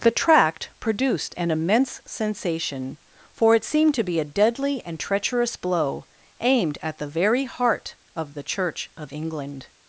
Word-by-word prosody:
The 230 - +6
Tract 230 - +4
produced 235 +3 -1
an 170 -2 -1
immense 200 +12 +2
sensation, 165 - -4 0.4
for 225 0 +5
it 225 -1 +3
seemed 305 0 +4
to 230 - +1
be 175 -3 -2
a 155 - +2
deadly 235 - +1
and 165 -2 -7
treacherous 235 +6 0
blow 175 -6 -2 0.3
aimed 235 - +2
at 155 -1 -6
the 150 - -5
very 205 - +2
heart 245 -3 -1 0.2
of 155 -3 -6
the 145 -1 -9
Church 180 -5 -3
of 150 -3 -12
England. 145 -3 -7
185 Hz, 160 wpm, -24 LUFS, 155-235 Hz, 0.4 s, The